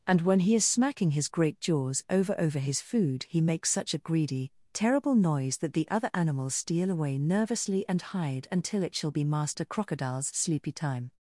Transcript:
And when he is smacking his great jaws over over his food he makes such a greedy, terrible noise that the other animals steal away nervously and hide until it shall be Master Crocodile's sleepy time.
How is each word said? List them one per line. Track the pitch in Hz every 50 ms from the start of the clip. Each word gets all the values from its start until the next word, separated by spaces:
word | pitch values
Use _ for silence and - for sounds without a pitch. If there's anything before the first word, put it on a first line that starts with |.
| _
And | - 185 175
when | 165 190 190 190
he | 175 202 226
is | 220 -
smacking | - - 240 254 285 285 - 202 160
his | 143 147 139
great | - - 170 165 151 - _
jaws | - - 165 143 131 131 135 - - -
over | 190 190 190 196 202 -
over | 170 156 147
his | 143 135 139 139 -
food | - - - 233 196 143 131 131 - _
he | - 165
makes | 160 165 160 160 - -
such | - 196 - - -
a | 156
greedy, | _ - 165 160 156 139 131 131 131 135 _ - - _ _
terrible | - 208 233 262 285 - 294 262
noise | 226 190 165 151 135 131 131 131
that | - - 151 -
the | 160 156 -
other | 180 220 262 226 -
animals | 185 170 156 139 135 131 135 -
steal | - - - 165 170 180 190
away | 185 160 151 143 135 135
nervously | 143 156 185 208 220 208 240 - - - 196 190 -
and | - 190 170
hide | - - - 190 165 143 131 131 - -
until | 196 185 170 - - 202 180
it | 156 -
shall | - - 156
be | 147 156 147
Master | 147 151 151 151 147 - - 160
Crocodile's | _ - - 208 - 160 139 135 127 127 131 139 -
sleepy | - - - - 160 143 - 156
time. | - - 156 143 131 123 123 127 _ _ _ _ _